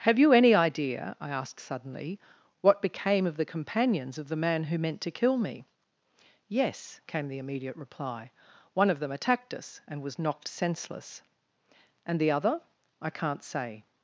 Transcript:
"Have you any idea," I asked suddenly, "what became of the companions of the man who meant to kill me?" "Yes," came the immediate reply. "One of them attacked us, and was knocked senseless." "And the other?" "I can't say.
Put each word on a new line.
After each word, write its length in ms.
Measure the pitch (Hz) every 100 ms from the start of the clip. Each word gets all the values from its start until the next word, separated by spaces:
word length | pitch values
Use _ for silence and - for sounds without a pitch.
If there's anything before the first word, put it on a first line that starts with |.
"Have 120 | 226 226
you 160 | 302
any 220 | 240 240
idea," 600 | 202 165 151 139 123 165 -
I 80 | 147
asked 300 | 139 131 -
suddenly, 600 | - 127 131 139 143 202 _ _ _ _
"what 200 | 190 202
became 460 | 185 - 202 202 185
of 100 | 151
the 80 |
companions 720 | 156 165 147 214 254 175 127 143
of 120 | 143
the 60 |
man 280 | 156 165 165
who 160 | 151 165
meant 200 | 160 156
to 100 | 170
kill 260 | - 240 262
me?" 260 | 170 - - _ _ _ _ _ _ _ _
"Yes," 540 | 214 240 - - -
came 220 | - 160 143
the 100 | 135
immediate 380 | 131 139 131
reply. 560 | 143 139 - 139 117 117 _ - - _
"One 160 | 180 202
of 80 | 147
them 140 | 143
attacked 420 | 139 - 247 _
us, 280 | - - - -
and 160 | 147
was 160 | 139 127
knocked 300 | 156 143 -
senseless." 760 | - 175 165 - - - - _ _ _ _ _ _ _ _ -
"And 120 | 170
the 140 | 156
other?" 300 | 147 196 339 _ _ _ _
"I 80 | 160
can't 340 | - 156 139
say. 400 | - 147 123 107 _ _